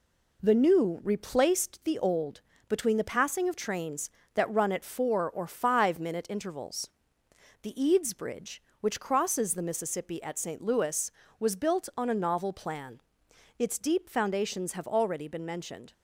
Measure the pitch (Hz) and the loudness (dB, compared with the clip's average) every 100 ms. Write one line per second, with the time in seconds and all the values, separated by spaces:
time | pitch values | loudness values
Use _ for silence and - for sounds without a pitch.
0 | _ _ _ _ 196 226 294 381 202 165 | _ _ _ _ 4 6 8 6 4 0
1 | - 208 - 247 294 370 - - - 311 | 0 -2 2 4 4 4 -2 -6 -4 0
2 | 185 170 147 - _ _ _ 214 226 220 | 2 2 -2 -8 _ _ _ 0 2 2
3 | 208 240 285 - 359 - - 185 165 147 | 2 2 2 2 -2 -2 -4 -4 -4 -8
4 | - _ _ - 208 214 202 185 - - | -10 _ _ 0 2 2 2 0 -4 -2
5 | 254 208 170 185 170 - 247 247 202 165 | 0 2 0 -4 -8 0 2 4 2 2
6 | 165 165 - 208 190 147 110 - - _ | -4 -6 -6 -8 -6 -10 -10 -10 -10 _
7 | _ _ _ _ - _ 214 233 277 370 | _ _ _ _ -20 _ -10 -2 4 4
8 | 277 190 - - - - _ _ 208 - | 2 -6 -8 -8 -12 -16 _ _ -4 -4
9 | - 269 359 - 214 180 170 160 160 180 | 0 2 2 0 -2 -2 -4 -4 -4 -6
10 | - 165 156 - 175 151 196 247 156 - | -6 -8 -6 -6 -6 -4 0 0 0 -2
11 | - _ - _ 220 190 311 359 - - | -6 _ -20 _ -2 0 0 0 -2 -4
12 | 240 220 175 175 196 185 170 151 135 113 | 0 0 2 0 -2 -6 -8 -8 -10 -16
13 | _ _ _ _ _ _ 233 - 285 359 | _ _ _ _ _ _ -2 -2 0 0
14 | - 254 208 196 208 185 180 185 - 220 | 0 -2 0 0 -2 -4 -6 -6 0 0
15 | 220 160 151 165 165 175 - 101 120 _ | 2 -2 -6 -8 -6 -8 -8 -14 -16 _